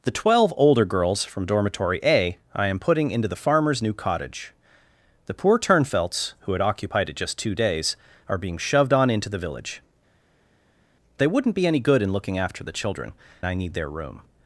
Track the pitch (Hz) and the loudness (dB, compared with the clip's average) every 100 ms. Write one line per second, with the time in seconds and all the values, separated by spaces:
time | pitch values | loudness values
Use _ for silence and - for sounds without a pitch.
0 | - - 214 240 214 139 147 123 98 92 | -4 0 2 4 4 6 6 6 4 2
1 | 87 104 - - 92 104 101 - 92 92 | 0 0 -4 -6 0 0 0 -2 -2 0
2 | - 143 90 - _ - 101 95 - 160 | 2 2 0 -6 _ -4 -2 -2 0 0
3 | 147 117 110 90 - 156 151 127 110 104 | 0 -2 -4 -2 0 2 2 0 -2 -2
4 | 98 85 67 - - _ _ _ _ _ | -4 -4 -6 -12 -18 _ _ _ _ _
5 | _ _ - - 185 233 - 180 135 95 | _ _ -12 0 2 2 4 4 4 0
6 | 87 - - - - 92 98 101 101 104 | -2 -6 -8 -8 -6 0 0 0 -2 -2
7 | 92 73 90 - 113 98 110 80 80 - | -2 -6 -8 -6 -4 -2 0 0 -4 -6
8 | _ _ - 92 92 85 - 143 135 135 | _ _ -6 -6 -4 -6 0 2 4 4
9 | 127 110 104 98 87 65 - - _ _ | 4 2 -2 -6 -6 -8 -12 -16 _ _
10 | _ _ _ _ _ _ _ _ _ _ | _ _ _ _ _ _ _ _ _ _
11 | _ - 139 240 262 190 175 151 117 139 | _ 0 2 4 0 0 2 2 4 2
12 | 98 98 - 95 92 - - - 107 82 | 2 -2 -2 -4 -4 -6 -10 -6 -6 -6
13 | 57 - - - 90 92 90 90 76 76 | -10 -14 -20 -8 -4 -4 -4 -4 -6 -8
14 | 71 - _ _ | -12 -14 _ _